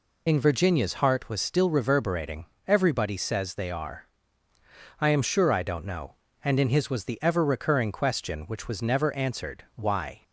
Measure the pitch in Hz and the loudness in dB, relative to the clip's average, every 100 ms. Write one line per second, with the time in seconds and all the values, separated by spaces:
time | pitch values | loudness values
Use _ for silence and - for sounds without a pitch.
0 | _ _ - 151 143 135 185 165 95 - | _ _ 0 4 4 4 4 4 0 2
1 | 135 131 - 107 - 180 185 151 113 139 | 2 2 -2 -6 -2 0 2 2 2 2
2 | 107 87 76 78 - _ - 202 180 123 | 2 -4 -4 -8 -12 _ 0 2 4 2
3 | 104 98 - 107 92 - 90 85 78 - | -2 -4 -2 -2 -4 -6 -6 -6 -8 -12
4 | _ _ _ _ _ _ _ - - - | _ _ _ _ _ _ _ -20 -20 -2
5 | 151 147 123 - 170 101 90 85 92 87 | 2 2 2 2 4 2 0 -4 -6 -8
6 | 69 _ _ _ 143 135 131 143 - 123 | -10 _ _ _ 0 2 4 2 0 -4
7 | - 117 160 170 151 131 - 143 110 - | -4 -2 0 2 0 0 2 2 0 0
8 | 139 - - 78 78 110 - 104 117 131 | -2 -2 -6 -6 -6 -8 -6 -4 0 0
9 | 151 139 131 - 73 - - - 104 101 | 0 -2 -4 -4 -10 -12 -18 -4 -2 -2
10 | 71 67 _ | -4 -12 _